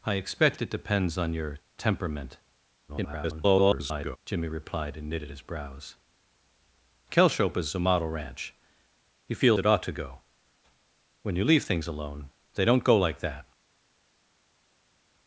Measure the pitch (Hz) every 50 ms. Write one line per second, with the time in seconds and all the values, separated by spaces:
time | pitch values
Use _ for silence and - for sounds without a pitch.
0 | - 113 101 98 95 - - - 156 143 - - 120 - - - - - 104 101
1 | 95 87 78 90 87 82 82 80 78 76 71 - _ _ _ - - 113 98 -
2 | 98 82 76 73 69 67 - _ _ _ _ _ _ _ _ _ _ - 73 -
3 | 98 76 80 76 80 82 78 80 80 101 95 95 98 98 101 - 71 - 78 73
4 | 73 73 64 _ _ - 104 87 82 80 78 80 - - - 80 76 76 71 76
5 | 76 76 98 - 76 71 71 73 - - 85 78 73 69 67 69 - - - _
6 | _ _ _ _ _ _ _ _ _ _ _ _ _ _ _ _ _ _ _ _
7 | _ _ - 170 185 170 - - 107 90 - 92 82 76 - 92 87 92 92 87
8 | 82 80 80 78 71 69 69 - - - _ _ _ _ _ _ _ _ _ _
9 | _ _ _ _ _ _ 117 - - 123 110 - - 107 107 - - - 78 87
10 | 73 67 65 - _ _ _ _ _ _ _ _ _ _ _ _ _ _ _ _
11 | _ _ _ _ _ 107 87 87 104 135 165 143 - - 98 82 78 78 76 76
12 | 76 73 73 73 73 69 _ _ _ _ _ - 95 107 127 127 123 - 117 104
13 | 92 82 80 - - 76 69 71 - _ _ _ _ _ _ _ _ _ _ _
14 | _ _ _ _ _ _ _ _ _ _ _ _ _ _ _ _ _ _ _ _
15 | _ _ _ _ _